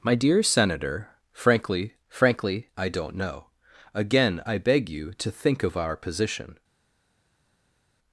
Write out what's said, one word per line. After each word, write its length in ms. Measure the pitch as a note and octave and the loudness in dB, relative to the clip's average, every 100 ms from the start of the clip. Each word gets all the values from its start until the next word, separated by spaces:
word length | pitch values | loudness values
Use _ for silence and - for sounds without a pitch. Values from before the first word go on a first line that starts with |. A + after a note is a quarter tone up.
"My 120 | A#2 | 2
dear 260 | B2 C3+ F#3+ | 4 4 4
Senator, 680 | A3 - G2+ D#2 D2 D#2 G#2+ _ _ | 4 4 2 0 -4 -6 -12 _ _
frankly 600 | - B2 A2+ - F2+ G#2 _ _ | 0 4 4 0 -4 -4 _ _
frankly, 580 | - B2+ A#2 G2+ G2 - - | 2 2 2 -2 -4 -8 -6
I 100 | F#2+ | -4
don't 260 | F2 D2+ | -4 -6
know. 340 | F#2+ F#2 C#2+ - _ _ - - | -6 -6 -6 -16 _ _ -20 -10
Again 480 | G#2 G#2 C3 A#2+ E2+ | -6 2 2 2 0
I 140 | - G#2 | -4 -2
beg 300 | A#2 C#3+ F#2+ | 2 2 0
you 240 | D2+ D#2 | -8 -10
to 160 | F#2 A2 | -8 -8
think 320 | - D3+ - | -2 -2 0
of 120 | F#2 F2 | -2 -2
our 200 | E2 D#2+ | -4 -6
position. 640 | - E2+ G#2+ - - D#2+ _ _ _ _ _ _ _ _ _ _ _ _ _ _ _ | -8 -2 -2 -4 -12 -20 _ _ _ _ _ _ _ _ _ _ _ _ _ _ _